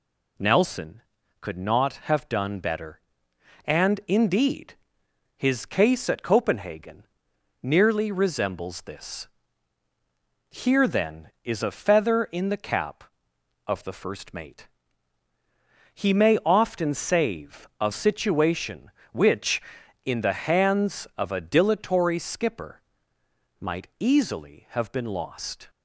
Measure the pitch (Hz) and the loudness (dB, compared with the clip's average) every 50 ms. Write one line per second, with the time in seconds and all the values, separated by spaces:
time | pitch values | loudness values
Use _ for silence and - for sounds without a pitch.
0 | _ _ _ _ _ _ _ _ 95 104 113 151 185 - - - 82 78 90 117 | _ _ _ _ _ _ _ _ 2 4 6 6 4 2 -4 -10 -10 -10 -14 -20
1 | _ _ _ _ _ _ _ _ - 107 90 90 92 104 113 123 135 139 - - | _ _ _ _ _ _ _ _ -8 -8 -6 -4 -2 0 0 2 0 -2 -4 -10
2 | - - 156 143 - _ 117 104 98 101 101 95 85 85 80 80 82 78 78 _ | -2 -2 -2 -2 -2 _ -4 -2 -2 -2 -6 -4 -4 -4 -4 -4 -8 -14 -16 _
3 | _ _ _ _ _ _ _ _ _ _ - - _ - 151 165 185 196 208 196 | _ _ _ _ _ _ _ _ _ _ -20 -12 _ -2 0 2 2 2 0 -2
4 | - - 185 220 233 185 175 220 277 269 - 82 - - - _ _ _ _ _ | -2 0 2 2 4 2 2 2 2 0 -2 -4 -10 -20 -20 _ _ _ _ _
5 | _ _ _ _ _ _ _ _ - 135 127 117 - - - - 202 240 254 - | _ _ _ _ _ _ _ _ 0 0 0 -2 -8 -6 2 2 4 4 4 0
6 | - - 147 - - - 196 226 - - 147 104 92 90 80 78 - 82 78 87 | 0 -4 -4 -4 2 2 2 4 4 2 -4 -2 -4 -10 -12 -12 -14 -18 -20 -20
7 | - _ _ _ _ _ _ _ _ _ _ _ - 127 147 175 208 226 214 208 | -20 _ _ _ _ _ _ _ _ _ _ _ -2 2 4 4 4 4 4 0
8 | 220 208 202 180 196 185 147 - 104 98 92 87 87 90 87 - - - 76 - | -2 -2 0 0 0 0 0 -2 -2 -2 -2 -6 -8 -8 -8 -10 -12 -14 -14 -14
9 | - - - - - - _ _ _ _ _ _ _ _ _ _ _ _ _ _ | -14 -14 -14 -14 -16 -18 _ _ _ _ _ _ _ _ _ _ _ _ _ _
10 | _ _ _ _ _ _ _ _ _ _ - - - 247 262 269 269 202 127 104 | _ _ _ _ _ _ _ _ _ _ -18 -4 0 2 4 4 2 2 2 0
11 | 85 78 78 80 80 - _ _ _ 117 117 104 117 104 - - - - 208 214 | -2 -2 -6 -14 -18 -20 _ _ _ -6 -4 -2 -2 -4 -4 -2 2 4 4 6
12 | 202 233 226 226 226 - - 175 190 196 202 - - - - 98 78 73 - _ | 4 2 0 0 0 -2 -4 -4 -2 -2 -4 -6 -4 -2 -2 -2 -2 -4 -10 _
13 | - _ _ _ _ _ _ _ _ _ _ _ _ - 101 - - 98 92 - | -20 _ _ _ _ _ _ _ _ _ _ _ _ -6 -6 -6 -6 -12 -12 -10
14 | - 90 101 - - - - 85 80 71 - - - _ _ _ _ _ _ _ | -10 -10 -10 -10 -12 -12 -12 -12 -12 -12 -18 -20 -20 _ _ _ _ _ _ _
15 | _ _ _ _ _ _ _ _ _ _ _ _ _ _ _ _ _ _ _ - | _ _ _ _ _ _ _ _ _ _ _ _ _ _ _ _ _ _ _ -2
16 | - 202 190 202 214 220 220 - - 160 180 208 226 - - - 170 147 143 - | 0 2 4 6 6 6 6 4 4 4 4 4 4 0 -2 -4 -2 -2 -2 -4
17 | - - 185 170 156 117 90 78 73 71 - - - - _ _ 107 107 101 - | -2 0 2 2 2 0 -2 -6 -10 -16 -20 -20 -20 -20 _ _ -2 -2 -2 2
18 | - 214 208 - - 220 165 143 151 165 170 - - - 92 69 62 - _ _ | 0 0 0 2 -2 0 2 4 2 2 2 -2 -6 -10 -10 -14 -16 -20 _ _
19 | - _ - 113 170 220 131 107 - - - - - - - - - _ _ _ | -20 _ 0 2 4 4 4 2 -2 -4 -4 -4 -6 -12 -20 -20 -20 _ _ _
20 | _ 131 123 117 101 101 92 - - - 165 185 196 196 196 202 202 202 - - | _ -4 -2 0 0 0 0 0 -2 0 2 2 2 2 2 0 0 -2 -4 -8
21 | - - _ - 101 87 95 92 82 82 - 151 185 208 220 208 - - 190 180 | -14 -14 _ -6 -4 -4 -4 -6 -6 2 4 4 4 4 0 -2 -2 0 0 2
22 | 175 170 170 170 - - - - 233 226 - - 80 73 - _ _ _ _ _ | 2 2 -2 -4 -6 -10 -8 -4 -4 -4 -4 -6 -14 -14 -16 _ _ _ _ _
23 | _ _ _ _ _ _ _ _ _ _ _ _ - 92 87 92 90 _ _ _ | _ _ _ _ _ _ _ _ _ _ _ _ -6 -6 -6 -6 -8 _ _ _
24 | - 240 277 294 233 - 113 82 73 71 73 78 _ _ - 120 113 - - 131 | 0 2 2 2 2 0 -6 -8 -8 -14 -20 -20 _ _ -4 -4 -4 -2 -4 -4
25 | 120 113 98 90 82 73 - - - - - _ - - _ _ | -4 -2 -4 -4 -6 -6 -10 -14 -12 -12 -12 _ -18 -20 _ _